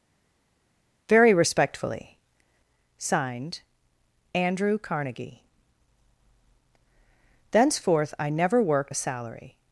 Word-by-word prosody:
Very 225 0 +8
respectfully 170 -3 -1 0.8
(Signed) 125 - -4 0.7
ANDREW 190 +4 0
CARNEGIE 145 - -8 2.1
Thenceforth 195 - +2
I 150 - -3
never 180 +10 +1
worked 140 -6 -1
a 140 - -14
salary. 125 -2 -8
160 Hz, 70 wpm, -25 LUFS, 140-205 Hz, 2.1 s, Very